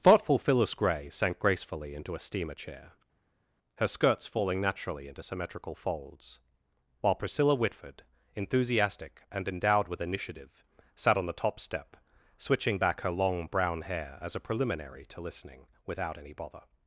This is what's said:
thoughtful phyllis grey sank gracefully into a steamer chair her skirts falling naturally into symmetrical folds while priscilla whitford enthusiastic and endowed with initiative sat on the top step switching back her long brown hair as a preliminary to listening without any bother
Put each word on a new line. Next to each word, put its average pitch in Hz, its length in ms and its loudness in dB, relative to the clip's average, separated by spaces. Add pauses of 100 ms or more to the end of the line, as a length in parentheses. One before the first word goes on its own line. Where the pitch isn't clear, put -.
thoughtful 180 360 8
phyllis 123 340 4
grey 78 380 0
sank 92 260 0
gracefully 82 560 0
into 80 220 -6
a - 40 -8
steamer 82 360 -4
chair 69 380 -14 (840)
her 110 100 2
skirts - 400 2
falling 95 320 0
naturally 87 480 -2
into 71 160 -12
symmetrical 87 540 -8
folds 73 680 -8 (640)
while 98 120 4
priscilla 143 400 2
whitford 104 500 -4 (300)
enthusiastic 107 960 0
and 98 160 -4
endowed 101 440 2
with 87 100 -4
initiative 85 640 -6 (320)
sat 107 220 4
on 92 80 0
the 85 80 -2
top - 260 -2
step - 380 -8 (400)
switching 117 400 0
back 90 240 2
her 95 80 0
long 90 360 0
brown 85 360 0
hair 78 400 -6
as 87 120 -6
a - 60 -4
preliminary 78 680 -4
to - 100 -12
listening 69 460 -12 (180)
without 90 320 -4
any 76 160 -14
bother 80 300 -12 (240)